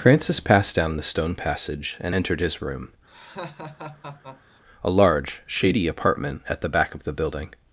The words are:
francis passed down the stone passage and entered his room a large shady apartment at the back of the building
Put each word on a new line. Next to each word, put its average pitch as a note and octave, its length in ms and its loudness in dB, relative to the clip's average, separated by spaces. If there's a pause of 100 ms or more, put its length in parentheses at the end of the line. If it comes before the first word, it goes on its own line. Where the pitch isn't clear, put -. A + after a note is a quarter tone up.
francis D3+ 380 6
passed - 360 4
down D#2+ 220 0
the D2 60 -4
stone E2 320 -2
passage D2 640 -6
and F2 140 -4
entered F2+ 260 0
his E2 220 -2
room C2+ 260 -8 (2000)
a - 80 0
large F2 560 2
shady - 400 0
apartment - 640 -2
at - 120 -4
the D#2+ 80 -4
back D#2 260 0
of - 80 -16
the E2 80 -6
building D2+ 420 -6 (180)